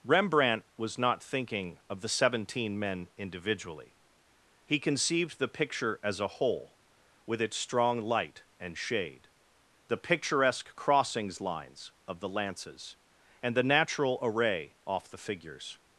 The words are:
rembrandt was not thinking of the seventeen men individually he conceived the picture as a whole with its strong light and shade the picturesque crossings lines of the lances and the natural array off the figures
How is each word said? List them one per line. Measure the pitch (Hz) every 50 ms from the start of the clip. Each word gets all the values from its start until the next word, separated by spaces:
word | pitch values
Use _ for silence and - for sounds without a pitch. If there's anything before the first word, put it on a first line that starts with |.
| -
rembrandt | 117 151 185 202 196 156 151 135 120 113 110 - _ _
was | - 113 110 -
not | - 123 123 110 90
thinking | - - - 135 123 - 117 101 95 87 80 - _
of | _ 101 95
the | 101 110
seventeen | - - 135 123 123 117 101 - - 127 117 107 101 104
men | 107 101 95 90 90 - _
individually | - 101 95 85 90 85 104 110 - - 92 80 71 60 60 _ _ _ _ _ _ _ _ _ _ _ _ _ _ _
he | _ 151 147
conceived | - 160 143 127 - - 170 170 175 156 -
the | - 135
picture | - - - 156 - - - 131 113 104 -
as | - 104 98 87
a | 101
whole | 95 - - 139 123 92 71 62 - _ _ _ _ _ _ _ _ _ _ _
with | - 113 113
its | 113 107 -
strong | - - - - 123 120 120 120 120
light | 104 110 117 107 90 76 - - - _ _ _
and | 90 90 85
shade | - - - 123 107 90 76 65 64 - _ _ _ _ _ _ _ _ _ _ _ _ -
the | 117
picturesque | - - - 175 156 - - 160 139 135 131 123 - - - -
crossings | - - - 143 139 127 - - 120 104 98 87 -
lines | 95 92 85 80 73 64 67 - - - _ _ _
of | - 92 87
the | 98 95
lances | 95 104 101 98 92 - - 82 67 - - - - _ _ _ _ _ _ _ _ _ -
and | 123 117
the | 127 127
natural | 135 143 151 160 - - - 143 131 127 -
array | 131 117 107 113 120 110 98 82 73 - _ _ _
off | - 98 90 - -
the | - 92
figures | - - 104 85 82 80 69 65 - - - _ _ _ _